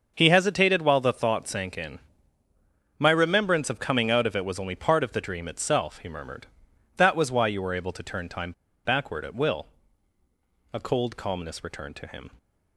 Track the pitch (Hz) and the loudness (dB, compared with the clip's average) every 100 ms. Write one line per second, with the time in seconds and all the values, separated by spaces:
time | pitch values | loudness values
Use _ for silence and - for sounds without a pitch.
0 | _ - 165 180 190 185 190 185 151 139 | _ 4 8 8 4 2 2 4 4 4
1 | 127 - 117 110 - 104 95 - 78 65 | 4 2 0 0 -2 -6 -6 -8 -10 -12
2 | _ _ _ _ _ _ _ _ _ _ | _ _ _ _ _ _ _ _ _ _
3 | 151 160 165 202 202 170 - 117 - 127 | 4 4 4 2 2 0 0 -6 0 0
4 | 113 120 117 98 95 92 95 92 - 160 | 4 2 2 -2 -4 -4 -6 -4 2 2
5 | 127 110 - 87 82 - - 147 80 - | 2 -4 -6 -8 -8 -8 0 0 -2 -10
6 | 87 76 67 67 - _ _ _ _ - | -12 -12 -12 -14 -16 _ _ _ _ 2
7 | 185 165 139 123 110 101 92 90 90 - | 2 4 0 2 0 0 -2 -4 -6 -10
8 | 85 98 87 - 87 - _ _ - 139 | -10 -8 -8 -8 -10 -10 _ _ -2 -2
9 | - 78 - 95 147 80 - _ _ _ | -2 -8 -8 -4 -2 -2 -10 _ _ _
10 | _ _ _ _ _ _ _ 113 - 127 | _ _ _ _ _ _ _ -12 -2 -2
11 | 120 - 101 90 82 - 85 - 73 - | -2 -4 -6 -4 -6 -10 -12 -12 -14 -14
12 | - - 73 - _ _ _ | -16 -16 -18 -20 _ _ _